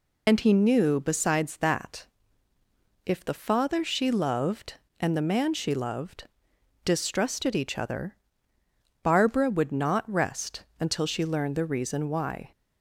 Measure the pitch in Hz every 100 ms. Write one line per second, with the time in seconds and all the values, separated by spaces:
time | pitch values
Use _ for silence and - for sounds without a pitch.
0 | _ _ - 220 226 196 214 254 156 143
1 | 143 156 170 156 156 - 160 147 - -
2 | - _ _ _ _ _ _ _ _ _
3 | - 180 - 147 - 220 277 339 330 -
4 | 262 226 147 120 147 220 - - _ _
5 | 170 160 156 214 294 311 - 135 120 117
6 | 170 - - _ _ _ _ _ - 170
7 | - - 233 - 277 220 - - - -
8 | 180 _ _ _ _ _ _ _ _ _
9 | - 170 226 262 269 175 147 139 143 208
10 | 220 190 143 - - - _ _ 160 -
11 | 156 - 160 156 143 143 160 135 123 143
12 | 151 160 135 127 - _ _ _